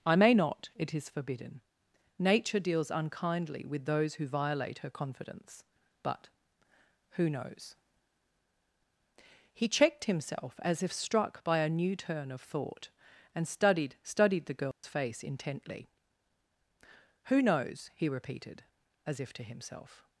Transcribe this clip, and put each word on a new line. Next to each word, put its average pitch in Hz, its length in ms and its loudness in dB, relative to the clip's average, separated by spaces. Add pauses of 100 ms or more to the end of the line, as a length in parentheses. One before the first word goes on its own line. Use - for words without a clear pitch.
"I 165 100 8
may 214 180 10
not. 175 420 2
It 160 180 -4
is 151 160 -4
forbidden. 127 520 -8 (560)
Nature 208 420 2
deals 165 320 0
unkindly 160 720 -4
with 135 200 -6
those 151 300 0
who 151 120 -4
violate 143 520 -2
her - 100 -10
confidence. - 760 -10 (400)
But, - 260 -6 (840)
who 170 180 2
knows?" - 460 -8 (1800)
He 233 140 0
checked - 380 4
himself - 580 -4
as 170 180 2
if 180 120 -2
struck - 500 0
by 165 160 2
a 156 100 2
new 175 260 2
turn 151 360 -6
of 131 100 -10
thought, - 480 -6 (440)
and 165 140 -2
studied 170 560 2
studied 196 420 2
the 147 80 -6
girl's - 340 -6
face 135 360 -4
intently. - 640 -8 (1400)
"Who 269 160 4
knows?" 170 540 2
he 160 140 0
repeated, - 540 -8 (420)
as 143 140 -4
if 131 140 -8
to - 100 -12
himself. - 600 -16 (160)